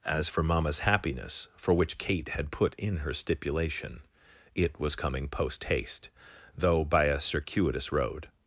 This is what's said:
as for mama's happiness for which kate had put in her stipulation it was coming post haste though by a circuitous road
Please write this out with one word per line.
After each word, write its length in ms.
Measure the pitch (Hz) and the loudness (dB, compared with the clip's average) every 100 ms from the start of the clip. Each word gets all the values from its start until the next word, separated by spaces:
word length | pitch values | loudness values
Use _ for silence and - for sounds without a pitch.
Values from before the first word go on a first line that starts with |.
as 240 | - 78 76 | 0 0 0
for 160 | - | 0
mama's 380 | 80 82 78 76 | 2 2 2 2
happiness 680 | 104 104 - 64 50 - - - | 2 2 0 -4 -4 -4 -6 -4
for 160 | - | 4
which 240 | 87 85 - | 4 4 0
kate 320 | - 92 76 | -2 -2 -2
had 220 | - 76 | -6 -6
put 220 | - 95 - | 0 0 0
in 220 | 104 85 | -4 -2
her 160 | 76 | -2
stipulation 880 | 64 - 82 73 76 82 - - - - _ - - - - | -4 -2 -2 0 0 -2 -4 -8 -14 -20 _ -20 -20 -8 0
it 240 | 85 - | 0 0
was 160 | 73 | -2
coming 340 | - 71 65 69 | 0 -2 -2 -4
post 360 | - 67 - | -2 -2 -2
haste 460 | - 71 57 - - _ - - - - | -2 -2 -2 -6 -8 _ -20 -20 -18 -2
though 280 | 90 82 | 2 2
by 220 | 78 80 73 | 4 4 4
a 140 | 71 | 2
circuitous 720 | - 76 - - 80 67 - | 2 0 -2 0 2 0 -2
road 360 | 73 58 - - _ | 0 0 -4 -14 _